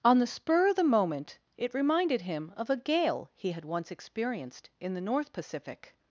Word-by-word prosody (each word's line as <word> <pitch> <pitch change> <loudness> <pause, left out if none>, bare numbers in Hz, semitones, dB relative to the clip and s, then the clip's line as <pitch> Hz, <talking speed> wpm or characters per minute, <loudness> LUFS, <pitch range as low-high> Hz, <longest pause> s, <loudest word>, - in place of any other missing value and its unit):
On 245 +2 +9
the 245 - +5
spur 330 +9 +3
of 395 - +1
the 370 - +4
moment 185 - +2 0.2
it 245 +1 -3
reminded 300 0 +3
him 165 -1 -6
of 230 +4 -2
a 270 - +3
gale 320 +5 +1
he 185 - -3
had 165 -2 -9
once 170 +2 -4
experienced 220 - -6
in 185 +1 -5
the 180 - -5
North 275 +9 -1
Pacific. - - -10
235 Hz, 195 wpm, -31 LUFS, 180-295 Hz, 0.2 s, On